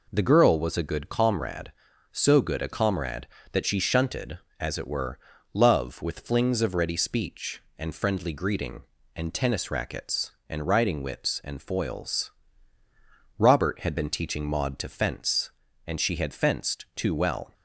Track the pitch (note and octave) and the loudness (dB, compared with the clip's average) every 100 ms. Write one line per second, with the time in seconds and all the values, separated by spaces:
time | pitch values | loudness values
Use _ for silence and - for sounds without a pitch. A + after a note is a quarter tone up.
0 | _ G2+ G2 D#3+ C3+ D#2+ E2 F2 D2+ D#2 | _ -2 4 8 8 6 0 -2 -2 -4
1 | - - A2+ F#2+ A#1 - - _ _ _ | -4 2 2 2 -4 -8 -14 _ _ _
2 | _ - - C#3+ F2 C#2 C2+ - A2 F2+ | _ 0 4 6 4 -2 -4 2 2 2
3 | C2 A#1 - - - F#2+ - G2 - B2+ | -2 -6 -10 -20 -4 -2 0 -2 2 2
4 | C3 - - E2+ _ _ D#2 D#2+ C2+ C#2+ | 2 -4 -8 -12 _ _ -6 -4 -4 -4
5 | B1+ - _ - _ - A#2 F2+ B1 - | -4 -8 _ -20 _ 4 6 6 0 -6
6 | E2 - - A#2+ B2 A#2 A2 F2 E2+ E2+ | -6 -8 -2 0 2 0 0 0 0 -2
7 | - A#2+ - - - - _ - E2 - | -2 -2 -4 -8 -12 -12 _ -8 -6 -2
8 | G2+ G2 E2+ D2+ F#2+ G2+ C2 A1+ - _ | -2 0 -4 -2 -2 -2 -4 -10 -16 _
9 | _ - E2 - B2+ G2 - C2 B1 - | _ -6 -6 -2 0 0 -2 -4 -4 -10
10 | - - - _ _ D2+ D2+ G#2+ A2+ D2+ | -6 -6 -6 _ _ -6 2 2 2 -2
11 | C2+ B1 - - - C#2 - F#2+ B2 G2+ | -6 -6 -6 -6 -8 -10 -4 -2 -2 -6
12 | - - - _ _ _ - _ _ _ | -6 -6 -6 _ _ _ -20 _ _ _
13 | _ - _ - A2+ C3+ D#2+ - F2 D2+ | _ -20 _ 4 6 6 2 0 -4 -2
14 | D2+ - E2 D2+ D2 D2 C#2 C2+ - - | -4 -4 -4 -4 -2 0 -2 -4 -12 -2
15 | G#2 C#2 - - - _ _ _ - E2 | -2 -2 -2 -2 -4 _ _ _ -8 -4
16 | - D#2+ D2+ - D3+ C#2+ - - - - | -2 -2 -4 0 0 0 -4 -8 -10 -4
17 | G#2+ D#2 F2 A1 G1+ _ | -2 0 0 -2 -10 _